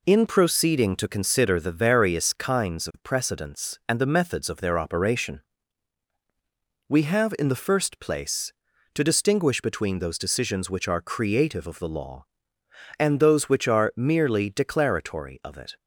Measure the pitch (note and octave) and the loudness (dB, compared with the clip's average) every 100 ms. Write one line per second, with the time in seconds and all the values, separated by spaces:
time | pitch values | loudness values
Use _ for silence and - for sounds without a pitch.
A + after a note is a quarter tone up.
0 | - G#3 A3+ - E3+ - E3 D3+ G#2 F#2 | 4 4 4 4 4 2 0 2 0 0
1 | G2+ G2+ F#2+ - A2 F2 E2+ E2 A2+ B2 | -4 -4 -2 2 2 2 -2 0 2 4
2 | G2 E2 - - - B2+ G2 E2 - - | 2 0 -2 -4 -4 -2 -2 -4 -10 -12
3 | - C3 - G2 D2 C#2+ - - - A#2 | -4 -4 -2 -6 -8 -8 -12 -10 -4 -2
4 | C3+ E3 F3 E2 - E2 F2+ E2+ D#2 E2+ | 2 2 0 -4 -6 -4 0 0 0 0
5 | G2+ A#2+ - C#2 _ _ _ _ _ _ | 0 0 -4 -10 _ _ _ _ _ _
6 | _ _ _ _ _ _ _ _ _ C#3+ | _ _ _ _ _ _ _ _ _ 2
7 | D3 G3+ A3 - C#3+ B2+ - G3 - - | 2 0 0 0 0 0 0 0 0 -8
8 | - D2+ C#2+ - - _ _ _ _ - | -6 -6 -4 -6 -8 _ _ _ _ -2
9 | D3 D3+ - G#3 D#3+ A#2+ A#2 - G#2 F#2 | 2 2 2 2 2 0 -4 -2 -2 0
10 | F2 E2 G2 - A#2+ G2 F#2 F#2 - F2 | -2 -4 -4 -2 -2 -2 -4 -4 -2 -4
11 | - - G#2+ A2 D#3 F2+ E2+ D#2+ E2 D#2 | -4 -4 0 2 0 -2 -10 -8 -6 -6
12 | C2+ B1+ _ _ _ _ _ - - - | -8 -16 _ _ _ _ _ -20 -20 -2
13 | D3+ C#3+ D3+ D3+ - C3+ - A2 G#2+ - | 0 4 6 4 2 0 4 4 2 0
14 | C3 E3 D3 G#2+ G2+ A#2+ C#3 D#3+ C#3+ F2 | 0 2 2 2 0 -2 -2 0 0 0
15 | - D#2+ C#2 C2 - C2+ - - | -4 -10 -10 -14 -14 -14 -16 -18